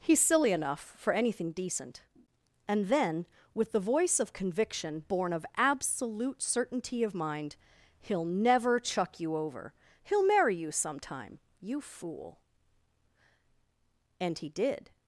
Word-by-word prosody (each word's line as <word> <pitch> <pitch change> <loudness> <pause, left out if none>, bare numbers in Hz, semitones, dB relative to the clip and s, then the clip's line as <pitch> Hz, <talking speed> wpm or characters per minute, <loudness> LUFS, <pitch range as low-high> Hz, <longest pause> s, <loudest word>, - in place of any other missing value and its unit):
He's 320 -2 +6
silly 320 - +7
enough 145 -4 -4
for - - 0
anything 210 -7 0
decent," 185 +1 -6 0.7
and 205 -1 +1
then, 175 - +1 0.3
with 225 +1 -1
the 220 - +2
voice 290 - +3
of 235 - -2
conviction 185 -5 -3
born 185 -2 0
of 165 -1 -4
absolute 255 -1 +1
certainty 245 -1 -1
of 215 -3 0
mind: 150 -4 -5 0.4
"He'll 195 -7 -3
never 240 +7 +4
chuck 190 -7 -2
you 160 -1 -3
over. 155 0 -6 0.3
He'll 405 -1 +3
marry 395 - +6
you 165 -3 -7
sometime, 145 -4 -4 0.2
you 255 +10 -6
fool!" 170 - -12 1.8
And 170 -3 -2
he 155 - -9
did. 265 - -3
200 Hz, 130 wpm, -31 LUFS, 165-250 Hz, 1.8 s, silly